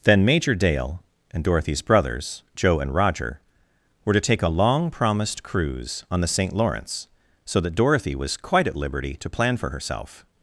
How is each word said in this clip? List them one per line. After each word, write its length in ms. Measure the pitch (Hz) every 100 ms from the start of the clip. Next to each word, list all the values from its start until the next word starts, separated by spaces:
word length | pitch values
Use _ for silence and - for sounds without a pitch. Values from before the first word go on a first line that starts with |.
Then 220 | - 101
Major 300 | 101 165 151
Dale, 480 | 98 92 71 64 87 _ _ _
and 120 | -
Dorothy's 400 | 87 82 78 73
brothers, 580 | - 107 67 60 - - _
Joe 240 | - 92 80
and 120 | 69
Roger, 480 | 73 98 - 58 - _ _ _ _ _ _
were 100 | -
to 140 | 104 -
take 140 | 113
a 60 | 85
long 420 | 82 107 143 170
promised 540 | - 113 104 107 -
cruise 640 | - 98 76 62 58 - -
on 120 | 90
the 60 | 85
Saint 260 | - 92
Lawrence, 540 | 95 113 - - - - _ _ _
so 140 | - 101
that 140 | 85
Dorothy 400 | 82 127 151 -
was 200 | 67 69
quite 300 | - - 185
at 100 | 160
liberty 400 | 73 71 67 69 69
to 100 | -
plan 280 | - 120
for 160 | 123 69
herself. 540 | 67 - 52 - - _ _